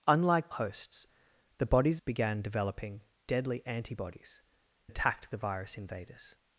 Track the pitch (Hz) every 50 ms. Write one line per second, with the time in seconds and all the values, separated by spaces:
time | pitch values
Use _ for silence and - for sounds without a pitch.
0 | _ - 151 160 175 175 170 165 160 - - - 117 95 - - - _ - -
1 | - _ _ _ _ _ _ _ _ _ _ _ 131 - - 127 135 156 165 160
2 | _ - 117 127 113 107 107 104 101 107 104 107 101 98 - - - 104 101 107
3 | - _ _ _ _ - 127 127 131 131 123 123 - 127 117 117 117 - 117 -
4 | 95 90 87 - - - - - _ _ _ _ _ _ _ _ _ - - -
5 | - 127 - - - - - 101 - 101 95 95 95 - - - 98 92 92 92
6 | 90 - 120 - - - - _ _ _ _